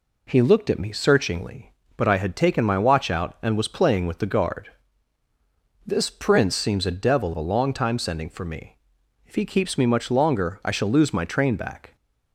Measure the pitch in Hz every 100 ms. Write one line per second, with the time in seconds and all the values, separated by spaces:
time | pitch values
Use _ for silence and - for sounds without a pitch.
0 | _ _ - 131 123 214 - - 104 -
1 | - 143 - 87 60 131 - _ _ -
2 | 110 98 98 - 170 165 110 95 117 139
3 | - 82 87 - 113 110 107 - 175 98
4 | 87 82 101 113 87 - - _ _ _
5 | _ _ _ _ _ _ _ _ - -
6 | - _ - 202 90 - 117 101 95 90
7 | 117 139 90 78 80 110 135 131 120 117
8 | - 80 80 - 87 78 - _ _ _
9 | _ _ _ - 208 190 185 - 120 117
10 | - 123 160 113 87 - - - 104 139
11 | 147 95 82 - 139 101 - - - _
12 | _ _ _